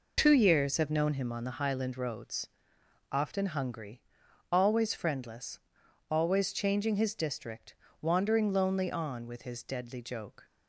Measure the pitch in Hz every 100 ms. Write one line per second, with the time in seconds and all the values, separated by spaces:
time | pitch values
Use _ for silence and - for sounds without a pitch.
0 | _ - 302 285 208 156 139 - 147 151
1 | 151 139 120 117 120 - 139 131 131 127
2 | 123 110 117 - - _ _ _ _ _
3 | _ 139 147 - 196 151 131 113 104 120
4 | _ _ _ _ _ 180 196 220 220 -
5 | 170 135 120 117 - - _ _ _ _
6 | _ 160 170 190 190 - 202 202 214 208
7 | 220 - 151 - 117 113 - _ _ _
8 | 156 175 202 220 214 190 190 190 185 170
9 | 156 120 117 120 127 120 - 127 120 123
10 | 120 117 110 - - _